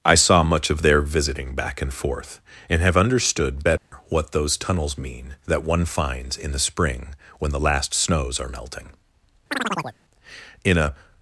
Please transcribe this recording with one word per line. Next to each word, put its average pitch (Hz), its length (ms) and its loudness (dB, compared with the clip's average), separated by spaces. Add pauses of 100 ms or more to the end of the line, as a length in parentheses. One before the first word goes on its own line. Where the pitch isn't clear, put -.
I 82 120 6
saw 87 260 6
much 80 300 2
of 76 100 -2
their 73 200 6
visiting 69 520 -2
back 64 260 -6
and 69 140 -4
forth, - 460 -6 (300)
and 82 120 2
have 90 160 4
understood 87 640 2
better - 360 0 (100)
what 80 240 -2
those 76 240 0
tunnels 73 420 -4
mean 64 380 -12 (100)
that 80 180 0
one 82 200 2
finds 65 540 -4
in 73 140 -6
the 71 60 -4
spring - 520 -2 (280)
when 73 140 -2
the 71 80 -4
last 73 340 0
snows 65 460 -2
are 62 80 -6
melting. - 420 -12 (1700)
In 92 140 4
a 76 160 2 (280)